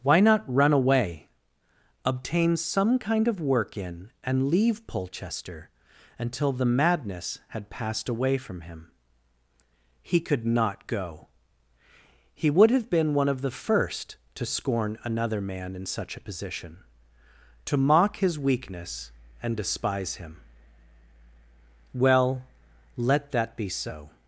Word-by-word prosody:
Why 145 Hz, +5 st, +7 dB
not 215 Hz, +1 st, +6 dB
run 140 Hz, +3 st, +5 dB
away, 130 Hz, -, +2 dB, 0.8 s
obtain 165 Hz, +7 st, +1 dB
some 195 Hz, +8 st, +2 dB
kind 220 Hz, -1 st, 0 dB
of 225 Hz, -6 st, 0 dB
work 130 Hz, -9 st, 0 dB
in 90 Hz, 0 st, -8 dB
and 130 Hz, +1 st, +1 dB
leave 220 Hz, +7 st, +2 dB
Polchester 90 Hz, 0 st, -8 dB, 0.5 s
until 125 Hz, +4 st, -1 dB
the 130 Hz, 0 st, -1 dB
madness 120 Hz, -, +1 dB
had 105 Hz, -2 st, -9 dB
passed 110 Hz, -1 st, -4 dB
away 130 Hz, +2 st, +1 dB
from 95 Hz, -9 st, -10 dB
him? 85 Hz, -1 st, -15 dB, 1.1 s
He 175 Hz, -1 st, +1 dB
could 140 Hz, -8 st, -1 dB
not 115 Hz, -3 st, 0 dB
go. 90 Hz, -8 st, -6 dB, 1.1 s
He 155 Hz, -, +1 dB
would 205 Hz, +10 st, +8 dB
have 245 Hz, -3 st, +2 dB
been 160 Hz, -3 st, +2 dB
one 140 Hz, -1 st, +3 dB
of 140 Hz, -2 st, 0 dB
the 135 Hz, -1 st, -2 dB
first -, -, -1 dB, 0.2 s
to -, -, -5 dB
scorn 110 Hz, -4 st, -1 dB
another 115 Hz, -2 st, -2 dB
man 95 Hz, -1 st, -7 dB
in 95 Hz, +1 st, -9 dB
such -, -, -5 dB
a -, -, -13 dB
position, 90 Hz, -4 st, -8 dB, 0.9 s
to -, -, 0 dB
mock 155 Hz, +9 st, +5 dB
his 180 Hz, -6 st, +1 dB
weakness 85 Hz, -, -3 dB, 0.3 s
and 115 Hz, -1 st, -2 dB
despise 100 Hz, -2 st, -2 dB
him. 80 Hz, -2 st, -14 dB, 1.6 s
Well, 130 Hz, 0 st, +4 dB, 0.5 s
let 140 Hz, +4 st, +1 dB
that 115 Hz, -2 st, -1 dB
be 105 Hz, -, -3 dB
so. 75 Hz, -4 st, -6 dB
125 Hz, 130 wpm, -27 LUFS, 100-150 Hz, 1.6 s, would